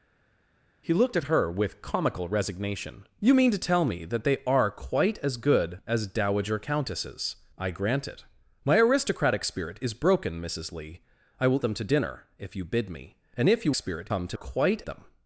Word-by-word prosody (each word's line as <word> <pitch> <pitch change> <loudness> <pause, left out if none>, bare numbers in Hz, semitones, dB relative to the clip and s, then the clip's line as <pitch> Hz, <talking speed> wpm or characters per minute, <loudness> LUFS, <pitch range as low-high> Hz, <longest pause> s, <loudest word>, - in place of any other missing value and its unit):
He 165 - +1
looked 240 +2 +3
at 155 -2 -1
her 85 - +3
with 100 +2 -3
comical 90 -1 -2
resignation. 100 -1 -4
"You 250 +6 +6
mean 260 -2 +6
to 195 - -2
tell 175 -3 +3
me 85 -8 -4
that 110 +6 -3
they 135 +1 +1
are 130 -4 +4
quite 195 - 0
as 135 -4 -1
good 95 - +2
as 115 -2 0
dowager 100 +1 0
countesses. 145 +2 -3 0.2
I 95 0 -3
grant 110 +11 -1
it. - - -13 0.4
My 150 - +6
aristocratic 260 +5 +4
spirit - - -4
is 125 -5 -3
broken, 160 - +1
Missus 85 -1 -6
Lee. 80 +1 -12 0.4
I 130 - +4
will 130 0 +2
them 115 -3 -1
to 110 +1 -5
dinner - - 0
if - - -12
you 95 -2 -6
bid 115 +4 -2
me, 70 -7 -14 0.2
and 120 - +3
if 225 +3 +5
you 150 - +3
spirit 90 0 -4
come 95 -4 -1
to - - -7
quite - - 0
them. - - -12
110 Hz, 190 wpm, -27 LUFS, 95-150 Hz, 0.4 s, You